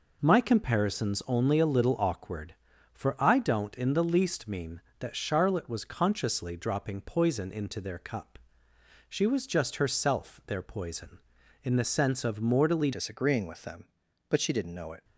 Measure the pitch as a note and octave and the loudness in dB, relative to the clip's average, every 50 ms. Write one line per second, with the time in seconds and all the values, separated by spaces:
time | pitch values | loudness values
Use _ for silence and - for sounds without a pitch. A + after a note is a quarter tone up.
0 | _ _ _ _ C#3+ D3 F#3 B3 - - B3 G#3+ - - A#2+ G#2+ G#2 G2+ - - | _ _ _ _ 4 6 6 6 6 4 2 2 4 2 2 2 2 2 0 -2
1 | A2+ G2+ G2+ - - - B2+ A#2+ B2 C3+ D3 D#3 D#3+ D#3 C3+ B2 A#2 B2 C3 - | -2 -2 -2 -2 -2 0 0 2 4 4 4 4 4 4 4 4 4 4 2 2
2 | G#2 F#2 F2 - - - F2+ D#2 D#2 D#2+ - _ _ _ _ _ _ _ _ - | 0 -2 -2 -4 -8 -8 -8 -8 -8 -12 -18 _ _ _ _ _ _ _ _ -4
3 | - C3+ C3 - C3+ D#3+ A#3 C4+ A3+ - A#2 G#2+ G#2 G#2 - - B2 B2+ C#3+ D#3+ | -2 -2 0 2 4 4 4 4 2 2 0 0 0 -4 -4 -2 -2 0 2 2
4 | E3+ E3+ E3+ F3+ F#3+ F3 - - - G#2+ G2+ F2+ E2 D#2+ E2 E2 _ _ _ _ | 2 2 2 2 2 2 -2 -8 -6 -6 -6 -6 -6 -8 -10 -12 _ _ _ _
5 | - A#2+ - - - - D3+ D#3 F3+ G3 F#3+ E3 - - A#2 G#2+ - - - - | -10 -8 -6 -8 -4 0 2 2 2 2 0 -2 -4 -4 -6 -6 -6 -10 -2 0
6 | E3+ G3 G#3 - - A#2 - - - F2 F2 F2 - - G2 G2+ - - G2 G2 | 0 0 0 0 -2 -2 -2 -2 -4 -6 -8 -4 -4 -4 -4 -2 -4 -6 -8 -8
7 | - - - E3+ E3+ E3+ C#3 A2 F#2 F#2 G2 G#2+ G#2 G2+ - A2 F#2 G2 F2 - | -8 -4 0 2 2 2 0 -2 -6 -6 -6 -6 -6 -6 -6 -8 -6 -8 -8 -8
8 | _ - - G#2 - _ _ - - _ _ _ _ _ _ _ _ _ - - | _ -8 -8 -8 -10 _ _ -20 -20 _ _ _ _ _ _ _ _ _ -20 -20
9 | _ _ - - G3 A3 C4+ C4+ - - - E3 C#3 - - - D3 C3 - - | _ _ -2 0 2 2 2 0 -2 0 0 0 0 0 0 -2 -2 0 0 0
10 | - D3 C3 - - - - - _ - G#2+ F#2+ E2 - - G#2+ F2 E2+ D#2+ - | 2 2 0 0 -2 -10 -20 -20 _ -6 -6 -6 -6 -8 -8 -8 -6 -6 -8 -10
11 | - - - - _ _ _ _ _ _ _ _ _ B2+ B2 B2 A#2 - - - | -12 -14 -20 -20 _ _ _ _ _ _ _ _ _ 0 2 2 2 2 2 2
12 | D3 C3 C3+ B2+ - A#2+ G#2 G#2 A2 A#2 A#2+ C3 D3 D#3 E3+ D#3+ - - B2 F#2+ | 2 2 2 0 -2 -2 -2 0 0 2 4 4 4 4 2 2 0 0 0 -2
13 | - - A2 - B2+ C#3+ C#3+ A#2 G2 E2 E2 - - - E2+ - - _ _ _ | -6 -8 -6 -2 0 2 2 0 -2 -6 -10 -12 -14 -14 -14 -14 -20 _ _ _
14 | _ _ _ _ _ _ - C#3+ - - C#3 A2+ F2+ F2 F2 F2 E2 D#2+ E2 - | _ _ _ _ _ _ 0 0 0 0 -2 -2 -2 -4 -8 -10 -10 -10 -12 -14
15 | _ _ _ | _ _ _